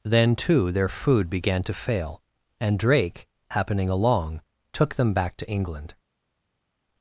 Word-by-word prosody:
Then, 115 +2 +4
too, 125 - +2
their 95 0 0
food 110 - +1
began 95 0 -1
to 95 - -5
fail, - - -4 0.4
and 105 -1 0
Drake, 115 - +2 0.2
happening 95 -3 -1
along, 95 -6 +1 0.3
took 155 - +1
them 120 -7 +2
back 95 -2 -2
to - - -9
England. 85 -6 -6
100 Hz, 135 wpm, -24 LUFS, 90-115 Hz, 0.4 s, Then